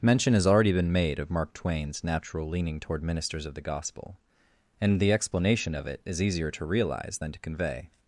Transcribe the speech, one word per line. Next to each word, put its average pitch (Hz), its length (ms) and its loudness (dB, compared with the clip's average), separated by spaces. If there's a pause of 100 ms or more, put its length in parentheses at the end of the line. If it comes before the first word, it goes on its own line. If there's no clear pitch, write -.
Mention 120 300 4
has 95 140 6
already 101 240 6
been 87 200 2
made 85 280 2
of 73 100 -6
Mark 82 240 -2
Twain's 78 500 -4
natural 80 460 -4
leaning 82 300 -2
toward 78 240 -6
ministers 80 420 -4
of 73 80 -10
the 71 80 -12
gospel, - 560 -8 (640)
and 101 200 4
the 101 140 4
explanation 98 640 0
of 69 100 -6
it 69 200 -8
is 85 140 -4
easier 87 300 0
to - 160 -8
realize 87 540 -2
than 78 160 -6
to - 80 -14
convey. 80 500 -6 (160)